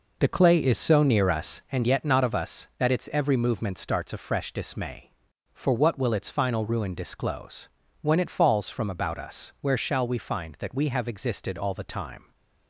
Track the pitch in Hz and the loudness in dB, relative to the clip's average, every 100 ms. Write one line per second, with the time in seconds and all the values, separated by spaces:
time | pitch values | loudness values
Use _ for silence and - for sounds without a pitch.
0 | _ _ 135 - 180 170 131 117 - 151 | _ _ 0 6 6 8 4 2 6 6
1 | 147 107 95 80 - - _ 131 120 131 | 6 4 4 2 -2 -4 _ -2 0 0
2 | 151 131 123 104 80 - - _ 127 127 | 2 2 2 -2 -4 -8 -10 _ 0 0
3 | - 147 139 127 120 113 107 92 - 92 | 0 -2 2 2 2 0 -2 -4 -2 -2
4 | - 107 - 101 - - 92 - 82 - | -2 -10 -2 -4 -2 -6 -6 -6 -6 -8
5 | - _ _ _ _ - - 117 156 - | -20 _ _ _ _ -6 -2 2 2 2
6 | 127 107 - - 127 113 110 117 101 87 | 0 0 -2 -2 0 0 0 0 -2 -4
7 | - - 113 67 - - - _ _ _ | -6 -4 -4 -6 -10 -14 -14 _ _ _
8 | 147 160 175 - 160 107 - - 104 90 | 0 2 0 2 4 4 0 -4 -4 -2
9 | 87 80 71 - - _ 139 131 - 135 | -4 -4 -8 -8 -8 _ -2 0 0 -2
10 | 123 123 - 98 82 76 101 127 147 127 | 0 -4 -4 -6 -6 -8 -6 -2 -2 -2
11 | 117 104 127 - - 87 101 95 95 104 | -4 -4 -4 -2 -6 -4 -4 -4 -6 -6
12 | 76 57 - _ _ _ | -8 -12 -20 _ _ _